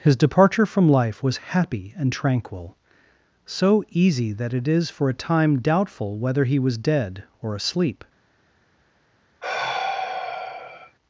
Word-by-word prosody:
His 150 -4 +6
departure 190 - +5
from 195 -4 +3
life 120 -6 +2
was 130 -2 0
happy 120 - -3
and 130 -3 -1
tranquil 105 -10 -3 0.7
so 200 +2 +3
easy 165 - +2
that 120 +4 -6
it 130 +3 -3
is 160 -1 +1
for 140 -2 -1
a - - -2
time 155 +1 +2
doubtful 155 - -1
whether 130 +5 0
he 135 +2 +1
was 130 -3 -1
dead 110 -7 -2 0.2
or 110 -2 -5
asleep. 175 - -2
135 Hz, 125 wpm, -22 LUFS, 115-165 Hz, 0.7 s, His